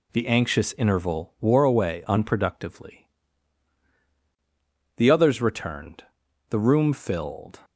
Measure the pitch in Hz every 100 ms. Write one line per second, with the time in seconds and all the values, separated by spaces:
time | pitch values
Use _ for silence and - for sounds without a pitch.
0 | _ 117 120 120 120 - 104 - 110 95
1 | 87 80 85 _ 110 127 143 117 87 85
2 | - 104 110 107 95 - 90 - - -
3 | _ _ _ _ _ _ _ _ _ _
4 | _ _ _ _ _ _ _ _ _ -
5 | 120 160 160 113 117 - - 73 76 -
6 | _ _ _ _ _ 107 113 151 151 143
7 | - 87 76 - 85 - _